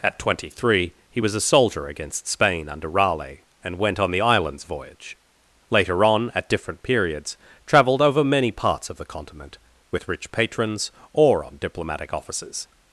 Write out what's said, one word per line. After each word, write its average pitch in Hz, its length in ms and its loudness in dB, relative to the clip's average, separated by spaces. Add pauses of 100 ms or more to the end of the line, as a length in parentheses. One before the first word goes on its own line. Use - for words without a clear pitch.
At 101 140 0
twenty 85 320 -2
three 95 460 0 (140)
he 123 120 -4
was 107 160 0
a 104 60 -2
soldier 107 460 2
against 73 400 -10
Spain 85 420 0
under 76 200 -10
Raleigh, 80 540 0 (200)
and 90 140 -8
went 101 220 0
on 92 120 0
the 92 100 0
'Islands 92 420 2
Voyage'; - 540 -12 (520)
later 92 360 2
on, 110 280 2
at - 160 -4
different 92 340 -4
periods, 85 540 -2 (280)
travelled 131 360 6
over 147 220 4
many 135 280 2
parts 95 380 -2
of 87 80 -12
the 78 80 -10
Continent, 76 520 -14 (340)
with - 160 -4
rich - 240 -6
patrons 110 600 -2 (200)
or 120 320 4
on - 140 -16
diplomatic 78 560 -6
offices. - 540 -10 (260)